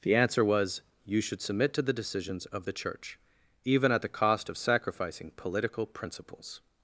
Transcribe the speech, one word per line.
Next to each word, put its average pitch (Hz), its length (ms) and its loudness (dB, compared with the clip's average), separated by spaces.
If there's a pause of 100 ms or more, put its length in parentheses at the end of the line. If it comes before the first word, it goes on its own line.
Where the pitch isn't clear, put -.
The 104 140 4
answer 120 280 4
was: 104 380 2 (240)
"You 107 160 2
should 107 220 -6
submit 120 300 0
to 147 100 0
the 131 100 0
decisions 95 540 -6
of 98 180 -8
the 98 80 -4
Church, - 480 -8 (460)
even 131 260 4
at 113 100 2
the - 60 -6
cost 107 400 2
of 95 100 -8
sacrificing 87 760 -2
political 104 500 -2
principles." - 760 -14 (220)